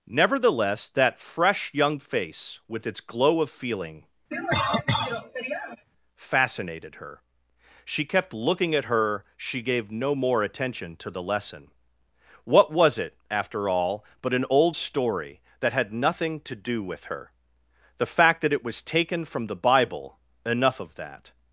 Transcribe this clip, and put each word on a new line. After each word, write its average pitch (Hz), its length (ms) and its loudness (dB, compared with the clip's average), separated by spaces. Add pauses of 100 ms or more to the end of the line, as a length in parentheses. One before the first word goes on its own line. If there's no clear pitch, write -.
Nevertheless 151 800 2
that 131 300 2
fresh - 540 0
young 143 260 2
face, - 680 -6
with 113 200 -6
its 107 140 -8
glow 147 400 2
of 143 80 0
feeling, 87 560 -8 (2000)
fascinated 87 800 -4
her. 73 260 -18 (640)
She 151 200 -4
kept 185 280 0
looking 160 400 0
at 143 120 0
her; 107 380 0 (140)
she - 240 -6
gave 113 300 -4
no 135 240 -2
more 127 280 2
attention 98 540 -6
to 98 140 -10
the 90 100 -6
lesson. 87 480 -4 (720)
What 151 280 6
was 156 260 4
it, 85 200 -6 (120)
after 101 400 -2
all, 92 340 0 (180)
but 127 120 -2
an 127 160 0
old 156 280 4
story 95 680 -4 (180)
that 120 120 0
had 110 200 0
nothing 156 500 -2
to - 140 -10
do 107 280 -4
with 87 220 -8
her; 67 260 -10 (640)
the 120 100 0
fact 165 360 4
that 147 120 2
it 135 100 -4
was 117 180 -6
taken 170 420 -2
from 123 220 -6
the 104 100 -6
Bible 98 640 2 (240)
enough 120 360 2
of 85 160 -12
that. 71 360 -14 (200)